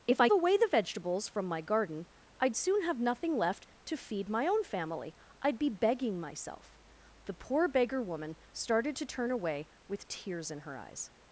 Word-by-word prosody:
If 245 +2 +5
I 245 - +9
away 380 0 +7
the 460 - +6
vegetables 185 - +1
from 205 -3 -3
my 165 -2 -3
garden, 175 -4 0 0.3
I'd 260 -3 +3
soon 380 +6 +3
have 335 -8 0
nothing 245 +7 +1
left - - 0 0.2
to 320 - -3
feed 205 -7 -6
my 225 +6 +1
own 420 +4 +3
family. 165 - -5 0.3
I'd 280 -4 +2
be 295 -1 +2
begging 220 -1 +1
myself." 150 -2 -10 0.5
The 195 - -6
poor 275 - +2
beggar 260 -1 +2
woman 160 -5 -6 0.2
started 235 +5 +1
to 300 - -3
turn 245 -1 -2
away 160 - -2 0.2
with 200 +1 -7
tears 170 -5 -6
in 150 -1 -8
her 145 -3 -11
eyes. - - -9
225 Hz, 185 wpm, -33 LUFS, 170-270 Hz, 0.5 s, I